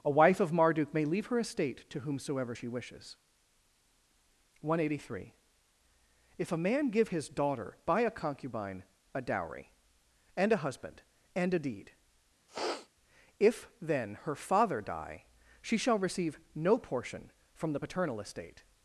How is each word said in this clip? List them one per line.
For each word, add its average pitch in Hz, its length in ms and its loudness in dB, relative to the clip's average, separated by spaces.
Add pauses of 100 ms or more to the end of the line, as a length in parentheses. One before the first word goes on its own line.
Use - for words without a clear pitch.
A 151 60 2
wife 156 300 8
of 180 120 2
Marduk 160 420 4
may 156 120 2
leave 170 220 -2
her 240 120 0
estate - 520 -4
to 151 80 -8
whomsoever 131 560 -4
she 120 160 -8
wishes. - 480 -10 (1400)
One 160 180 0
hundred 160 60 2
eighty 147 240 -4
three. 107 240 -10 (1000)
If 180 160 -2
a 165 40 0
man 233 340 2
give 214 180 4
his 156 180 -2
daughter 143 580 -2
by 170 160 4
a 233 100 2
concubine 110 760 -6 (280)
a 139 80 -2
dowry, 85 520 -4 (640)
and 208 160 4
a 160 100 2
husband, 117 400 -8 (320)
and 180 180 2
a 180 60 2
deed; 120 320 -6 (1500)
if 214 300 4 (120)
then 131 400 -2
her 147 140 -4
father 190 440 2
die, 80 460 -8 (340)
she - 160 -2
shall 220 220 2
receive 175 420 -2 (160)
no 180 220 4
portion 117 540 -6 (220)
from 160 200 -4
the 139 60 -2
paternal 143 440 -4
estate. - 420 -12 (220)